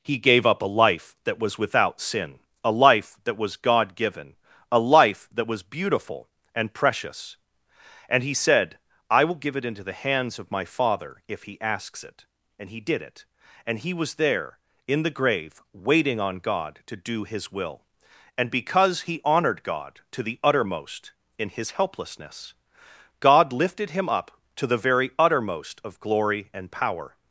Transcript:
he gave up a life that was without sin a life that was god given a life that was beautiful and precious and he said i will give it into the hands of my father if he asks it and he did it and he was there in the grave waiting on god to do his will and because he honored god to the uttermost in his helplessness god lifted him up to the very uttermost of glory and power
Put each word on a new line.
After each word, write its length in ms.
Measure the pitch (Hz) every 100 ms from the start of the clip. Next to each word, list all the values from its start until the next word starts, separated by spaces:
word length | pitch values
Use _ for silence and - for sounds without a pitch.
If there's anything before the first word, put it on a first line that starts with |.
he 160 | - 131
gave 280 | 123 123
up 160 | 117 101
a 140 | 98
life 400 | 104 113 85 - _
that 140 | - -
was 200 | 107 -
without 420 | 107 127 95 -
sin 380 | - 110 80 67 _ _
a 80 | 117
life 460 | 110 139 110 - -
that 140 | - 107
was 180 | 104
god 400 | - 127 117 104
given 400 | 87 110 90 71 _ _ _ _
a 80 | 120
life 500 | 120 156 120 98 -
that 160 | 117 113
was 160 | 110
beautiful 640 | 90 143 196 147 - 71 - _ _
and 180 | 113 113
precious 640 | - 143 - 76 - - - _ _ _ _ - - -
and 140 | 127
he 100 | 135
said 460 | 135 - 131 90 - _ _ _
i 120 | 117
will 120 | 156
give 200 | 165 143
it 100 | 135
into 180 | 120 101
the 100 | 95
hands 460 | - 139 135 123 110
of 100 | 98
my 160 | 98
father 560 | 92 - 120 101 73 67 -
if 160 | 101
he 180 | - 101
asks 420 | 110 101 - -
it 220 | - _ _ _ _ _
and 140 | 98
he 80 | 113
did 240 | 110 135
it 220 | 69 - - _ _ -
and 140 | - 110
he 140 | 151
was 220 | 175 156
there 420 | - 151 104 67 _ _ _ -
in 160 | 143
the 80 | 151
grave 500 | 135 131 98 78 - _
waiting 480 | 92 98 160 143 113
on 200 | 98 92
god 400 | 110 95 78 - -
to 80 |
do 280 | 101 - 113
his 280 | 98 107 -
will 320 | 98 85 69 _ _ _ _ _
and 140 | - 117
because 520 | 127 - 185 190 175
he 200 | - 170
honored 380 | 151 160 156 101
god 380 | - 78 69 - _
to 100 | -
the 160 | 110 120
uttermost 680 | 143 143 104 82 71 - - _ _ -
in 120 | 104
his 220 | - 113
helplessness 840 | - 190 - 82 - 73 - - _ _ _ - - _ _
god 340 | 139 147 156
lifted 380 | 123 185 - 208
him 180 | 170 185
up 220 | 107 - _ _
to 100 | -
the 120 | 131 117
very 340 | 131 127 127 -
uttermost 600 | 165 147 104 82 - -
of 160 | 107 -
glory 500 | 107 107 104 104 98
and 200 | 101 92
power 440 | - 120 87 69 _ _